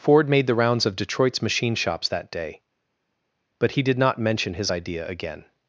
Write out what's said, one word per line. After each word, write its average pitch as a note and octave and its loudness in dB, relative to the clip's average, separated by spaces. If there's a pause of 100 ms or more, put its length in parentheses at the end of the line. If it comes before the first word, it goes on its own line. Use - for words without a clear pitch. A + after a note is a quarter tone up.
Ford D3 6
made C#3 2
the B2 2
rounds A#2 2
of G2 -2
Detroit's B2+ -2
machine A2+ -2
shops E2+ -4
that E2+ -6
day, E2+ -8 (960)
but A#2 2
he C#3+ -2
did B2+ 2
not C3 2
mention A2 -2
his F#2 -4
idea F2 -6
again. E2+ -10 (240)